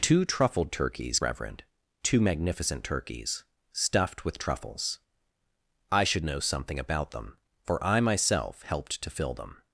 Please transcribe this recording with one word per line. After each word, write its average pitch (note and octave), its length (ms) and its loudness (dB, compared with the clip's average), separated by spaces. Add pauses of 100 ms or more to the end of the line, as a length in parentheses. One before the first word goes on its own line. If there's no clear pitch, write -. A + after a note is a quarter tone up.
Two F3+ 240 6
truffled G#2+ 460 2
turkeys, B1 500 -2
Reverend, A1+ 420 -4 (380)
two - 180 4
magnificent E2+ 640 2
turkeys, A#1 600 -6 (280)
stuffed - 520 0
with E2+ 140 -2
truffles. - 640 -4 (920)
I G2+ 140 4
should F#2 200 2
know C#2+ 180 -2
something C#2 380 -2
about D2+ 340 -2
them, - 240 -10 (260)
for - 200 0
I G#2+ 180 2
myself G2 600 0
helped - 380 -6
to - 100 -8
fill C2+ 220 -4
them. A1+ 300 -12 (100)